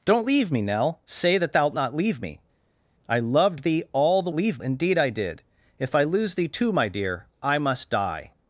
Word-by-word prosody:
Don't 220 +4 +3
leave 270 - +2
me, 125 -4 +1
Nell; 105 +11 -1
say 175 +2 +3
that 170 -5 -2
thou'lt 145 0 +3
not - - -2
leave 210 +8 -1
me. 80 -6 -10 0.7
I 115 +1 +1
loved 140 - +2
thee 165 0 +1
all 160 +8 +3
the 180 - -4
leave, 205 +7 -1
indeed 165 +8 0
I 140 -5 +4
did. 110 -2 -6 0.4
If 130 +2 -3
I 145 - +5
lose 195 +5 -1
thee 175 -2 0
too, 235 +7 -1
my 110 - +2
dear, 95 0 -5
I 145 +1 +2
must 135 -3 -2
die!" 100 - -3
150 Hz, 205 wpm, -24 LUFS, 130-185 Hz, 0.7 s, I